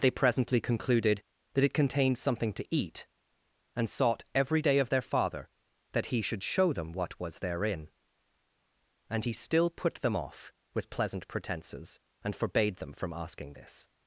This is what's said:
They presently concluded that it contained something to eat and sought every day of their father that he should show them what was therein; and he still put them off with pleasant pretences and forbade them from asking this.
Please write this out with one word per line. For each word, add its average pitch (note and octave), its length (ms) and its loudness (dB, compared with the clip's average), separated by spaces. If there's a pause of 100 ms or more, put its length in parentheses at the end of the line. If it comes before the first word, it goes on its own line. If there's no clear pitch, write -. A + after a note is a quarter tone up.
They C3 100 6
presently B2 480 4
concluded A2+ 600 2 (320)
that C3 100 4
it C#3 120 2
contained C3+ 420 4
something A2+ 360 0
to - 180 -6
eat A2 360 -2 (680)
and A#2 140 0
sought A#2+ 340 2 (100)
every D3 280 2
day C#3+ 180 4
of C3 120 2
their C3 120 2
father F2+ 480 -2 (420)
that A#2 140 0
he A#2 160 0
should G2+ 200 -4
show F#3 300 2
them E2 220 -4
what F2+ 260 -4
was E2+ 200 -6
therein; F2 500 -2 (1200)
and A2 160 -2
he A#2+ 80 0
still E3+ 380 0
put - 260 -4
them A2+ 200 0
off - 360 -8 (200)
with - 180 -4
pleasant G2+ 360 -4
pretences E2+ 720 -6 (240)
and G#2 140 -2
forbade G#2+ 400 0
them C#2+ 160 -8
from E2+ 200 -6
asking D#2 420 -8
this. - 340 -12 (180)